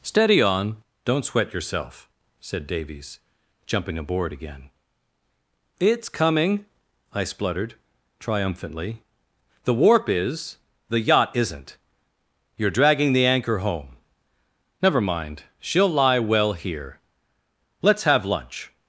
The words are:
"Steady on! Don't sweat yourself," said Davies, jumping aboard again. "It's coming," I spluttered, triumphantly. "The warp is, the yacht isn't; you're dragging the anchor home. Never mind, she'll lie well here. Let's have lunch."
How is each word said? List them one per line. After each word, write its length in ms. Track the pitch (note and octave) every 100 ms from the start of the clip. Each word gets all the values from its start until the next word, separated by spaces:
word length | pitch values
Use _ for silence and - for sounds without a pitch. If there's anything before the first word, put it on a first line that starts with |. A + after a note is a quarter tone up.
"Steady 380 | - G#3 A3 G3
on! 420 | G#2 F#2+ G#2 A2 _ _
Don't 200 | - C#3
sweat 280 | - A#2+ G2+
yourself," 560 | F2+ - F2 D2 - _ _ _ _
said 260 | - F2+
Davies, 540 | D2+ E2+ D2+ D2 - - _ _ _ _
jumping 320 | - G#2 - E2
aboard 360 | D#2 F#2 E2+
again. 380 | C#2+ D2+ C#2 C2 _ _ _ _ _ _ _ _ _ _ _
"It's 300 | G3 A#3 -
coming," 560 | - D#3+ D#3 F3 G3+ G#3 _ _ _ _
I 100 | G2+
spluttered, 520 | F#2 - G2 F2 A2+ - _ _ _ _
triumphantly. 840 | - G#2 G2 F2 E2+ D#2 F#2 A2+ _ _ _ _ _ _
"The 80 | -
warp 340 | A#2 F3+ A#3 -
is, 480 | F#2 G2 D#3+ - - _ _ _
the 100 | A#2
yacht 380 | A2+ D3+ A#2 B2
isn't; 400 | A2 D2+ C#2 - _ _ _ _ _ _ _ -
you're 140 | G#2
dragging 420 | F2+ D3 C#3+ D3
the 140 | B2+ B2+
anchor 320 | C3 A#2+ G#2
home. 400 | G2+ E2 C#2 - _ _ _ _ _ _ _ _
Never 200 | F#3+ C#3+
mind, 420 | G2 E2+ D#2 D#2 - _
she'll 300 | - F3 G3
lie 300 | D3+ C3+ B2+
well 360 | A2 A2 G#2+
here. 460 | F#2 F#2+ D#2 C2+ - _ _ _ _ _ _ _ _
Let's 220 | G3 G3+
have 200 | D#3+ C3+
lunch." 480 | G2 F2 - - - _